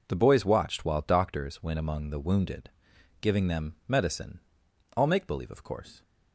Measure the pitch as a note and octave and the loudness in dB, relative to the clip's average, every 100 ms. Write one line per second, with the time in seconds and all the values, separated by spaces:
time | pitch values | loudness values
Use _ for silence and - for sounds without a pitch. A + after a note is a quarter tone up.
0 | - F2+ B2+ C#3 F#2 G#2+ D#2 - E2 D2+ | -4 2 6 6 4 2 2 -4 -2 -2
1 | - F2+ F#2 D2 C#2 - E2 D#2+ D#2 D2+ | 2 2 2 -4 -8 -8 -6 -4 -4 -4
2 | D2 D2 D2+ G2 F2+ - - _ _ _ | -6 -6 0 2 2 -4 -12 _ _ _
3 | _ _ G#2+ G2+ F#2 E2 D#2 - - C3 | _ _ 0 2 2 0 -4 -10 -2 0
4 | F2 - - F#2 _ _ _ _ _ - | 0 -4 -12 -16 _ _ _ _ _ -2
5 | C#3+ F#3+ - C#2+ A#1+ - - A#1+ - - | 0 0 -2 -8 -6 -14 -12 -12 -12 -20
6 | _ _ _ | _ _ _